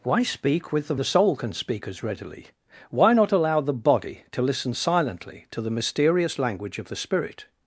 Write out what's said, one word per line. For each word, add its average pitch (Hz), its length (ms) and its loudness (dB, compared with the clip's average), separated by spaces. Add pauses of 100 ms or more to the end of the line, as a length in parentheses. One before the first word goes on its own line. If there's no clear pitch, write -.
Why 170 200 2
speak - 480 -2
with 151 160 -2
the 151 80 0
the 131 80 -2
soul 185 320 4
can 113 180 -4
speak - 320 -6
as 95 160 -8
readily? 95 460 -8 (440)
Why 180 220 6
not 214 200 4
allow 160 260 2
the 139 140 0
body 123 580 2
to - 100 -4
listen 131 320 -2
silently 151 800 -2
to - 100 -6
the 113 80 -4
mysterious 151 720 0
language 101 400 -4
of 104 80 -10
the - 80 -10
spirit - 520 -6 (200)